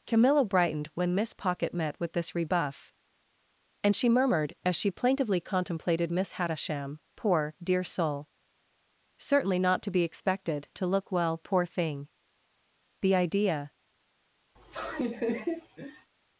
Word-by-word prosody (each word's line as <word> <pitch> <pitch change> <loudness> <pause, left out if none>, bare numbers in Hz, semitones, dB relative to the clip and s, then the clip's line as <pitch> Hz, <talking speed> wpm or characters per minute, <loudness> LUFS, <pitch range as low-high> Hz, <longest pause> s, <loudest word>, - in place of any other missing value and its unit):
Camilla 260 +5 +6
brightened 175 -7 +1
when 180 +2 0
Miss 215 +4 0
Pocket 180 -2 -2
met 160 -4 -3
with 170 -1 -4
this 170 0 -2
rebuff; 170 -4 -2 0.9
and 205 0 +5
she 240 - +4
murmured, 230 - +3
as 180 -1 +3
she 200 +4 +3
plaintively 250 -3 +1
contemplated 170 -2 -1
Miss 185 +3 -1
Havisham, 155 -4 -2 0.2
"Poor 155 -7 +1
dear 180 0 +2
soul! 150 -5 -1 0.9
Certainly 265 -11 +2
not 185 0 +3
to 205 - -1
be 180 -1 +3
expected 170 -3 -2
to 185 - -2
look 195 +2 0
well, 170 -3 +1
poor 180 +2 +1
thing. 155 -5 -4 0.9
The 190 -1 +4
idea!" 180 -5 +1
180 Hz, 120 wpm, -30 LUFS, 160-195 Hz, 0.9 s, Camilla